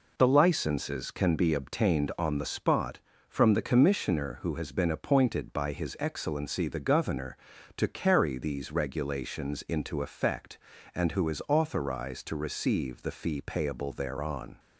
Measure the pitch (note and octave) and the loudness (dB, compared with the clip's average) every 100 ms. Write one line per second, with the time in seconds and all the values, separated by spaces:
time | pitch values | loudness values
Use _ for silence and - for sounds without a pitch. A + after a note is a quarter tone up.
0 | _ - C3 C#3+ F3 E3 D#2 C#2+ - C#2 | _ 2 6 8 6 4 0 -2 -2 -6
1 | - - F#2 D#2+ E2+ C#2+ C2+ - G#2+ D#2 | -6 0 2 4 4 2 -2 0 2 2
2 | C#2+ - D#2+ D2 C#2 - - C#3 C2 - | 0 0 0 0 -4 -2 0 0 -2 -10
3 | _ _ _ - A2+ G#2+ - B2 D#3 G3+ | _ _ _ 4 4 4 4 6 6 4
4 | - D#2 C#2+ A#1+ F2 D2 D#2+ - E2+ D#2 | 0 0 -2 -4 -4 -2 -4 0 0 -2
5 | - C#3 C3 E2 A#1 - D2 D2 D2+ - | 2 2 4 0 -4 -4 -4 -4 -6 -4
6 | D#3 - - D2 C#2+ - D#2+ D#2 C#2 D3+ | -6 -4 -4 -4 -4 -2 -2 -2 0 0
7 | D3 C#2 C2 - - - - - A2 - | 0 -4 -6 -12 -20 -20 -20 -2 -2 0
8 | F#3 F3+ D#2+ B1+ D2+ C#2+ C2+ D#2 D2 D#2 | 2 4 2 0 -4 -4 -2 -2 -2 -2
9 | C#2+ C#2 B1 - C#2 C#2+ - D#2+ C#2+ D2+ | -2 -4 -4 -6 -4 -6 -2 -4 -2 -4
10 | C#2 - A#2 B1+ - - - - - F2 | -6 -2 -2 -2 -10 -20 -20 -20 -10 -2
11 | E2+ G2 D#2+ D#2 - D3+ D#3+ E2+ C#2 B1+ | 0 2 0 -2 0 0 2 -2 -2 -4
12 | C2 B1+ - D2 D2 - C3+ G2 C2 A#1+ | -6 -8 -8 -4 -4 -4 -2 0 -2 -4
13 | D2+ - E2+ D2 - F2+ D2 B1+ C#2 C2 | -8 -4 -4 -4 -4 -2 -2 -4 -6 -4
14 | C2 C2+ D#2 C#2 A1 G#1 _ | -6 -4 -4 -6 -8 -16 _